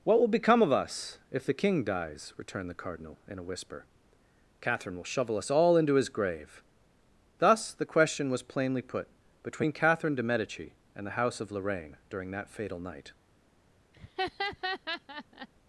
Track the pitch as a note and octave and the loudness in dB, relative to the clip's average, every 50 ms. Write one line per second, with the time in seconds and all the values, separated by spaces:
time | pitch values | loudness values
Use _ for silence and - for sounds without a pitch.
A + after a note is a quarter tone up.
0 | _ F3 G#3+ - B3 A3 G3+ A3 - G#3+ A#3 A#3 A3 D#3 B2+ G#2 F2 - - - | _ 4 4 6 6 4 2 2 6 6 6 8 8 6 4 2 2 -2 -8 -10
1 | - - - - _ _ - C3 - - C#3 - - G3+ F#3+ D#3 G#2+ G#2 G2 F2+ | -10 -12 -14 -18 _ _ -6 -4 -2 -2 -2 2 2 2 2 2 0 0 -2 -2
2 | E2+ D#2 D2+ C#2+ - - - - - - - G2+ F#2 F2 E2+ - - F#2 E2+ D#2 | -4 -6 -10 -14 -16 -16 -16 -16 -14 -8 -8 -6 -6 -6 -10 -8 -8 -10 -10 -10
3 | D#2+ D#2 D#2 _ _ - G2+ F#2 F2 F2+ F#2 - - _ D2 D2 - _ _ _ | -12 -16 -16 _ _ -14 -12 -10 -8 -8 -8 -8 -10 _ -16 -16 -16 _ _ _
4 | _ _ _ _ _ _ _ _ _ _ _ _ - B2 A#2+ A2 - G2+ F2+ F2 | _ _ _ _ _ _ _ _ _ _ _ _ -2 -2 -2 -2 -4 -8 -8 -8
5 | E2+ - - C#3 B2+ A2+ A2 G2+ F#2+ - C#3 D3+ E3+ F3 E3+ E3 D#3 D3 C#3 C3+ | -10 -4 -2 -2 0 0 -2 -4 0 2 4 6 6 8 8 6 6 6 4 4
6 | B2 - - A#2 G2+ F#2 E2+ D#2 D2+ - - - _ _ _ _ _ _ _ _ | 4 2 -2 -2 -2 -2 -2 -6 -10 -16 -20 -20 _ _ _ _ _ _ _ _
7 | _ _ _ _ _ _ _ _ E3 F#3+ A3 A3 - - - _ D3+ - - D#3+ | _ _ _ _ _ _ _ _ 6 6 6 6 2 -12 -6 _ -6 0 4 4
8 | D#3+ D3 - - D3 C3+ B2+ B2 - - - C#3+ C3 C3 C3 B2+ - - - G2+ | 4 4 2 -4 -2 -2 -2 -4 -6 -6 -4 -2 0 0 0 -2 -4 -4 -6 -6
9 | F2 _ _ _ _ _ _ _ - A#2 - - - D#3 C#3+ - D#3+ D#3+ E3 E3 | -6 _ _ _ _ _ _ _ -14 -12 -4 -2 -2 -2 0 2 2 2 2 2
10 | - D#3+ D3 B2 A#2 A#2 A#2+ A2+ G#2 - - - D#2+ C#2+ _ _ _ _ _ G2+ | 0 -2 -2 -2 0 0 0 0 -2 -4 -8 -14 -14 -16 _ _ _ _ _ -12
11 | G2+ G2+ - B2 A#2+ B2 - - A2+ F#2+ G2+ G2 F#2 G2+ G2+ F2+ D#2+ D2+ D2 _ | -10 -8 -4 -2 -2 -2 -2 -6 -10 -8 -6 -6 -4 -4 -4 -4 -8 -12 -18 _
12 | _ _ - F#2+ F#2 F#2 F#2+ G2+ G2+ - - - G#2+ F#2+ F#2+ F2 F2 F#2 D#2+ C#2 | _ _ -10 -10 -8 -8 -8 -8 -10 -10 -10 -10 -8 -8 -8 -10 -10 -12 -12 -14
13 | - - - _ _ _ _ _ _ _ _ _ _ _ _ _ _ _ _ - | -18 -20 -20 _ _ _ _ _ _ _ _ _ _ _ _ _ _ _ _ -20
14 | - - _ - F#4+ F4 _ - G4 G4+ - - - F#4 F#4+ - _ D#4 E4 D#4 | -20 -14 _ -6 -6 -6 _ -6 -8 -8 -6 -6 -6 -6 -6 -6 _ -10 -10 -10
15 | _ - C#4+ D4+ - _ _ - C#4 _ _ _ _ | _ -16 -18 -18 -18 _ _ -20 -20 _ _ _ _